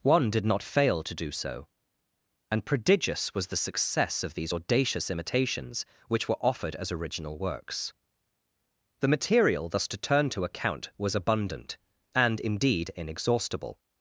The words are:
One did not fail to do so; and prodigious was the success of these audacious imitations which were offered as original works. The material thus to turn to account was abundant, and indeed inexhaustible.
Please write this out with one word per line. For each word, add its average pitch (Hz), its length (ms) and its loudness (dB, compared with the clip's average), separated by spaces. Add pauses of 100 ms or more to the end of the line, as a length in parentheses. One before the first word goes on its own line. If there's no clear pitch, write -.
One 139 280 6
did 104 160 2
not 104 180 2
fail 113 400 2
to - 100 -6
do 80 180 -4
so; 65 360 -8 (840)
and 110 160 0
prodigious 143 680 2
was 92 140 -2
the - 80 -6
success - 680 -2
of 85 100 -6
these 80 200 -4
audacious 92 600 0
imitations 120 760 -2 (220)
which - 220 0
were 104 120 2
offered 101 340 0
as - 160 -6
original 80 460 -4
works. 78 580 -6 (1040)
The 135 80 2
material 143 600 4
thus - 200 -2
to - 80 -6
turn 143 340 2
to 92 140 0
account - 520 -4
was 101 180 -2
abundant, 101 600 -2 (380)
and 120 260 4
indeed 104 540 2
inexhaustible. 80 840 -2 (220)